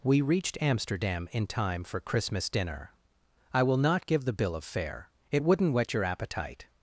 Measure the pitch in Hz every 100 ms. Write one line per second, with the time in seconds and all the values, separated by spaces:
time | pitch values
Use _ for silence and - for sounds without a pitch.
0 | 127 139 139 180 - - 151 127 - 95
1 | 101 87 87 117 104 - 101 87 87 92
2 | - 120 - 98 - 110 87 76 - _
3 | _ _ _ _ _ 131 131 131 147 180
4 | - 156 131 104 98 82 - 95 78 -
5 | - _ _ 143 156 185 180 123 117 113
6 | 92 90 - - 78 - - _